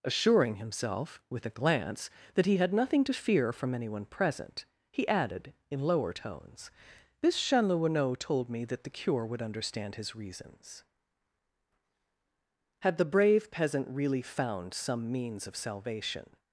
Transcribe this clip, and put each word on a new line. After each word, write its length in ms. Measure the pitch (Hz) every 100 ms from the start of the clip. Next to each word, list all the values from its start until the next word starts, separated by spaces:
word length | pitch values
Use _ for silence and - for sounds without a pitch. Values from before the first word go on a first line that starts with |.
Assuring 520 | - - 214 226 120
himself, 640 | 104 110 - 117 98 151 - _
with 160 | 123
a 60 | 117
glance, 580 | - 151 143 92 104 - - -
that 140 | - 180
he 100 | 190
had 160 | 180
nothing 300 | 202 262 294
to 100 | 269
fear 400 | 254 - 190 120
from 220 | - 131
anyone 300 | 123 113 104
present, 600 | 101 - 180 - - - - _ _
he 160 | - -
added, 460 | 202 117 90 - _ _
in 120 | 139
lower 300 | 147 170 92
tones: 640 | - - 85 - - - _ - - _ _
"This 160 | 330
Chanlouineau 800 | - - 254 208 175 160 156 135
told 340 | 127 - 139 123
me 140 | 117
that 220 | 117 123
the 100 | 151
cure 300 | - - 131
would 160 | 113 120
understand 540 | 113 107 - 113 104
his 200 | 101 104
reasons." 720 | 110 101 90 67 - - - _ _ _ _ _ _ _ _ _ _ _ _ _ _ _ _ _ _ _ _
Had 140 | 190 170
the 60 |
brave 480 | 160 190 208 214 -
peasant 380 | - 156 143 127
really 320 | 131 143 135
found 520 | 123 - 123 98 90
some 380 | - - 120 117
means 360 | 127 120 104 104
of 100 | -
salvation? 720 | 117 101 113 110 - - - _ _